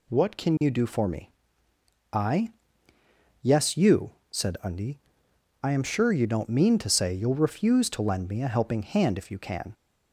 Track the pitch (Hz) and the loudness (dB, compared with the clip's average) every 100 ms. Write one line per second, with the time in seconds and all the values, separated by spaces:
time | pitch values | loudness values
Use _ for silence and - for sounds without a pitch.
0 | _ 117 190 - 170 156 147 123 120 - | _ 0 0 0 0 2 2 0 -2 0
1 | 98 76 - _ _ _ _ _ _ _ | -2 -4 -12 _ _ _ _ _ _ _
2 | _ 107 104 160 226 _ _ _ _ _ | _ -4 0 -2 -4 _ _ _ _ _
3 | _ _ _ _ 117 147 - - 208 165 | _ _ _ _ 2 4 2 2 4 4
4 | - _ _ - 98 90 98 87 107 143 | 0 _ _ -6 -4 -4 -6 -6 -8 -10
5 | _ _ _ _ _ _ 135 139 131 - | _ _ _ _ _ _ -2 -2 -2 0
6 | 233 170 117 110 107 120 202 233 104 - | 2 2 0 0 -2 2 4 2 2 0
7 | 90 92 117 135 156 - 214 254 240 - | 0 0 -2 0 -2 0 2 2 0 -2
8 | 104 92 92 104 131 113 113 113 - 208 | -2 -2 -4 -4 -2 -2 0 -4 -2 0
9 | 165 95 - 98 - 87 95 - _ _ | 0 -2 -6 -12 -8 -8 -8 -16 _ _
10 | _ | _